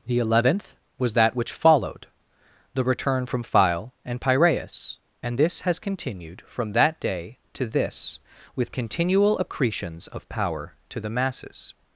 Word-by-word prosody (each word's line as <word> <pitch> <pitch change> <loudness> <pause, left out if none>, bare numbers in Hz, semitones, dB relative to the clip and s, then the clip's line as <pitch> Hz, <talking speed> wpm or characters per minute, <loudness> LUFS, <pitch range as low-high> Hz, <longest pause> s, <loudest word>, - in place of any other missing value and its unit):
The 120 -1 0
eleventh 120 - +2 0.2
was 125 -4 0
that 115 +1 +5
which 120 -1 -2
followed 160 -5 +3 0.7
the 130 -1 0
return 130 0 0
from 125 -1 -3
Phyle 95 +3 +2
and 120 0 -5
Piraeus; 135 +6 +2 0.2
and 120 0 -4
this 155 +5 +3
has 175 -2 +2
continued 105 - -6
from 115 -4 -5
that 155 +7 +4
day 90 +6 -4 0.2
to 130 - -3
this, 110 - -1 0.4
with 125 -2 -2
continual 180 - +2
accretions 105 - -2
of - - -11
power - - -4 0.2
to - - -6
the 105 - -6
masses. 130 +2 -3
125 Hz, 145 wpm, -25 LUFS, 115-140 Hz, 0.7 s, that